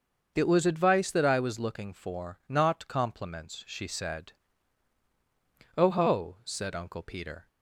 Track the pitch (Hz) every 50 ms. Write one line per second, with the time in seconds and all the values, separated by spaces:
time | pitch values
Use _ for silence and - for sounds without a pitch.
0 | _ _ _ _ _ _ _ 156 147 151 175 175 160 180 165 160 180 185 190 190
1 | 185 - - 175 147 139 131 127 127 127 110 110 113 110 - - 104 101 92 -
2 | - 95 90 90 87 87 87 _ _ - 131 147 156 160 160 _ - - - 139
3 | 123 117 - - 104 90 82 82 80 - - - - - - - 101 90 - -
4 | 92 85 80 80 85 - _ _ _ _ _ _ _ _ _ _ _ _ _ _
5 | _ _ _ _ _ _ _ _ _ _ _ _ - _ _ - 175 185 180 180
6 | 170 190 156 101 85 80 87 _ _ - - - 101 98 87 87 87 87 - 85
7 | - - - 92 85 78 76 85 - _ _ _